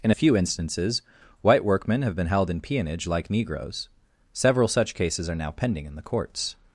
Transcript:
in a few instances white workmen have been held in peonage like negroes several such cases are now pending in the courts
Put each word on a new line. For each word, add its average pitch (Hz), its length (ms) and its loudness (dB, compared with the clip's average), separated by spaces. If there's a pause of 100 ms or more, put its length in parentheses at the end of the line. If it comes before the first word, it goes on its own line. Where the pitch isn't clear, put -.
in 110 80 4
a 110 40 4
few 139 240 4
instances 90 640 0 (400)
white 113 220 6
workmen 107 380 2
have 104 140 -2
been 87 120 0
held 95 240 2
in 85 120 -4
peonage 85 460 -4
like 85 220 -2
negroes - 580 -4 (460)
several 127 340 4
such 110 260 0
cases 85 360 -2
are 82 60 -4
now 76 160 -4
pending 92 340 -4
in 73 100 -14
the 78 60 -12
courts - 540 -6 (180)